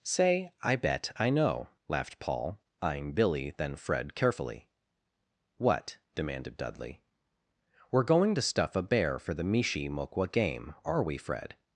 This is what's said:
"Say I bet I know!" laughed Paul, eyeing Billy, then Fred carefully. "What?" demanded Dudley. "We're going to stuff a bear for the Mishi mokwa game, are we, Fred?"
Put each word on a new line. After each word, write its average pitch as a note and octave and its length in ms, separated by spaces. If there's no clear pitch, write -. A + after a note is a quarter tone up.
"Say F3+ 480
I B2 120
bet - 420
I A#2 120
know!" B2+ 380
laughed - 320
Paul, C#2 380
eyeing D2 300
Billy, D2 460
then C#2+ 180
Fred C#2+ 400
carefully. B1+ 520
"What?" A2+ 400
demanded C2+ 420
Dudley. A#1+ 440
"We're B2+ 120
going F3 320
to C#3 60
stuff - 340
a F#2+ 60
bear F2+ 380
for - 140
the D#2 100
Mishi F#2 460
mokwa C#2+ 420
game, D#2 420
are D#3 200
we, D2+ 140
Fred?" - 380